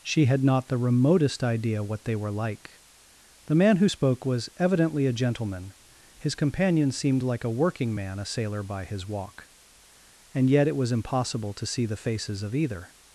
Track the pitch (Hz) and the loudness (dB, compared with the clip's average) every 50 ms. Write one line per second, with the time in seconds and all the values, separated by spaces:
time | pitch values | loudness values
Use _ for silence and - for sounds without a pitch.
0 | - - - 160 151 120 135 135 131 135 131 131 - - 135 120 123 123 123 123 | -6 0 2 4 4 4 4 4 4 4 2 2 0 -2 -2 0 2 2 4 4
1 | 127 143 175 185 151 131 - - 135 120 117 113 110 113 110 107 104 101 107 104 | 6 6 6 4 4 2 0 -2 -2 -2 -2 0 -2 -2 -2 -2 -2 -4 -6 -6
2 | - - 110 104 104 104 101 104 113 113 104 - - - - - - - - - | -4 -4 -4 -4 -4 -4 -4 -4 -4 -4 -6 -8 -14 -20 -20 -20 -20 -20 -20 -20
3 | - - - - - - - - - - 151 165 185 214 220 165 208 196 - - | -20 -20 -20 -20 -20 -20 -20 -20 -2 2 4 6 6 6 6 6 4 2 2 2
4 | 143 135 127 - - 131 127 120 113 - _ - 175 180 190 170 165 160 151 147 | 2 2 2 2 0 -2 -2 -2 -4 -8 _ -2 0 2 4 2 2 2 2 0
5 | 139 131 120 113 127 123 120 - 117 101 95 90 92 98 - - - - - - | 0 0 0 0 0 -2 -2 -2 -4 -6 -6 -8 -10 -14 -16 -20 -20 -20 -20 -20
6 | - - - - - 151 - - 160 143 - - 190 190 170 160 147 135 127 - | -20 -20 -20 -6 -6 -6 -2 0 -2 -2 0 0 2 2 4 2 2 2 0 0
7 | - 143 131 131 123 127 120 113 - 117 113 120 156 180 - - 131 117 110 101 | 0 0 0 2 0 -2 -4 -2 -4 -4 0 0 0 0 0 -2 -4 -2 -2 -4
8 | 98 95 95 101 101 - - 127 110 104 104 104 101 95 104 98 92 - 107 98 | -6 -6 -6 -8 -8 -6 -6 -6 -4 -4 -4 -6 -6 -6 -8 -8 -6 -8 -8 -8
9 | 90 101 104 101 95 - - - - - - - - _ _ - - - - - | -8 -6 -8 -8 -8 -10 -14 -20 -20 -20 -20 -20 -20 _ _ -20 -20 -20 -20 -20
10 | - - - - - - - 139 131 131 139 143 143 156 151 139 127 117 123 117 | -20 -20 -20 -20 -20 -6 -2 2 4 4 6 4 4 2 0 -2 -2 0 0 -2
11 | 104 - - 127 120 - - 120 107 104 101 - 113 - - - 120 104 107 - | -2 -2 -2 -2 -2 -2 -4 -6 -6 -6 -8 -8 -8 -6 -2 -4 -2 -2 -4 -6
12 | - 123 113 107 - - 104 98 107 101 113 143 160 131 104 85 92 - - _ | -4 -6 -4 -4 -6 -8 -8 -6 -6 -6 -2 -2 -2 -4 -4 -10 -12 -16 -20 _
13 | _ _ | _ _